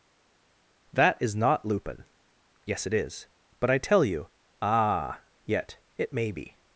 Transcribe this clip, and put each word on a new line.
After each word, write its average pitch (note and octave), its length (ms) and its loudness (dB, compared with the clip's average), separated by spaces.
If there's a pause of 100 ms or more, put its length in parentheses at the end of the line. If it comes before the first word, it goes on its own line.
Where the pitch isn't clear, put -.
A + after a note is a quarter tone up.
(920)
"That D3 300 2
is A2 140 -2
not A2+ 320 0
Lupin." F#2+ 380 -4 (600)
"Yes, G#2 220 -6
it G#2 80 -2
is." D#2+ 320 -4 (320)
"But A#2+ 100 2
I C3 80 4
tell F#3+ 260 4
you... F2 260 -2 (300)
Ah! G#2 640 0 (240)
yet, - 320 -4 (200)
it - 180 -4
may A#2 180 -2
be. D2+ 280 -12 (160)